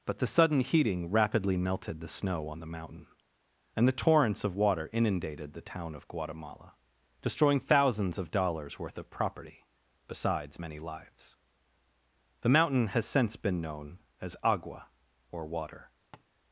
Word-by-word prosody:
But - - -3
the 125 - 0
sudden 150 +4 +5
heating 110 - +1
rapidly 105 -3 +3
melted 90 -3 -3
the 80 - -9
snow 85 -2 -2
on 75 +1 -8
the 80 - -11
mountain, 80 0 -11 0.7
and 120 +3 +5
the 130 0 +1
torrents 150 -10 +4
of 100 -3 -2
water 100 -6 +1
inundated 90 -10 -1
the - - -11
town 85 -3 -9
of 75 - -14
Guatemala, 80 -2 -9 0.5
destroying 145 -2 +3
thousands 110 -11 +3
of 95 -4 -6
dollars 85 -7 -2
worth - - -9
of - - -11
property, - - -6 0.4
besides 75 +2 -3
many 80 -3 -9
lives. 80 -1 -12 1.1
The - - +1
mountain 135 -4 +5
has 110 +3 +1
since 115 -4 +2
been 100 -6 -2
known 75 +1 -9 0.2
as - - -6
"Agua," - - -1 0.4
or 85 -3 -8
water. 80 -1 -8
95 Hz, 150 wpm, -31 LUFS, 80-115 Hz, 1.1 s, sudden